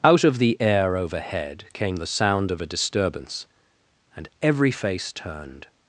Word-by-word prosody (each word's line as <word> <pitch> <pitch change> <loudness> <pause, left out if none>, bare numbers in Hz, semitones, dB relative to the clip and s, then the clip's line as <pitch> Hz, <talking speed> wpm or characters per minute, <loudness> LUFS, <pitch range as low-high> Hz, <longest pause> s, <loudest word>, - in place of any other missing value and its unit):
Out 165 +2 +8
of 150 -7 +5
the 115 -2 +3
air 100 -5 +3
overhead 80 -4 -6
came 95 -4 -3
the 80 -1 -7
sound 100 -2 +2
of 90 -2 -3
a 85 - -5
disturbance, 75 - -2 0.7
and - - -14
every 140 -3 +4
face 95 -7 -4
turned. 70 -3 -12
100 Hz, 155 wpm, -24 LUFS, 85-120 Hz, 0.7 s, Out